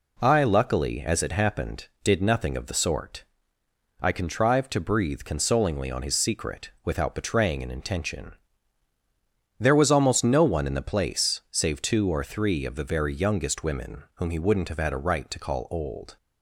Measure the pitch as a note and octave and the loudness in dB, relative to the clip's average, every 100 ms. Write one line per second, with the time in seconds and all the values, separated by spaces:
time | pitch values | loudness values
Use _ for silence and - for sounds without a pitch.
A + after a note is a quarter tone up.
0 | _ _ A#2+ D3+ C3+ G2 A#2 G2 C2 B1 | _ _ 4 4 6 4 4 0 0 -4
1 | D2 E2 C#2+ F2 G#2 - A#1 A1 - _ | -2 -2 0 0 0 -2 -8 -10 -16 _
2 | - F#2 G2 A2+ D2+ C2 B1+ - F#2 D2 | 0 2 2 0 0 -4 -6 -4 -2 -2
3 | - - _ _ _ _ _ _ _ _ | -6 -18 _ _ _ _ _ _ _ _
4 | F2+ F2+ E2+ - A2+ C3 C3+ A2 E2 G#2+ | -2 0 -4 0 2 2 0 -4 0 0
5 | E2 C#2 - D2+ - A#2 G2 D2 C2+ B1+ | 0 -4 -6 -4 2 2 2 0 -4 -4
6 | C#2+ - - A2 - - - _ - E2 | -2 -2 0 -2 -6 -10 -16 _ -6 -2
7 | D2 - - A#2 G2+ C#2 B1+ B1+ - F2 | -2 -4 -2 0 2 0 -6 -8 -6 -6
8 | D#2 - E2+ - _ _ _ _ _ _ | -6 -10 -14 -20 _ _ _ _ _ _
9 | _ _ _ _ _ _ A2+ D3 C#3 C#3+ | _ _ _ _ _ _ 4 6 6 6
10 | C3+ A#2+ A#2+ C#3 E3 D#2+ C#2 C#2 - G2+ | 6 4 4 4 4 2 0 -4 -2 -2
11 | D2+ - - - _ - E2 D2 - A2+ | -2 -2 -2 -4 _ -2 -2 -2 -2 0
12 | F#2+ D2+ C#2 - G#2+ D#2+ C2 C#2 C#2+ E2 | 2 -2 -4 -2 0 0 -4 -6 -4 -2
13 | D2 C#2+ G2 G2+ C#2 - D#2+ C#2 - - | -2 0 0 0 -2 -4 -4 -4 -8 -14
14 | - _ F2 E2 F2+ G#2 E2 D#2+ D#2 C2+ | -18 _ -4 0 2 0 0 -4 -4 -2
15 | D#2+ D#2+ - - - C2+ - E2 D2 G#1 | -2 -2 -4 -10 -6 -6 -4 -6 -6 -10
16 | - - _ _ | -14 -20 _ _